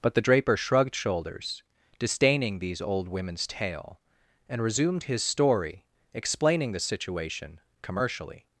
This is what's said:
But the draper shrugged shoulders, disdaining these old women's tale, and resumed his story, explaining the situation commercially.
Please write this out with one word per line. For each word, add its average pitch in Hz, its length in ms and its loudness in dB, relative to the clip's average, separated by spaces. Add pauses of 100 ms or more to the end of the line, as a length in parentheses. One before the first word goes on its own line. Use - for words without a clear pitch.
But - 140 2
the 120 60 6
draper 127 360 6
shrugged 131 380 2
shoulders, - 680 -6 (360)
disdaining 123 600 2
these 90 220 -6
old 95 260 -2
women's 90 380 -4
tale, - 540 -8 (500)
and 117 120 -4
resumed 143 420 2
his 120 200 -4
story, 107 600 2 (300)
explaining 151 580 2
the 95 80 -4
situation 82 800 -6 (220)
commercially. - 640 -4 (160)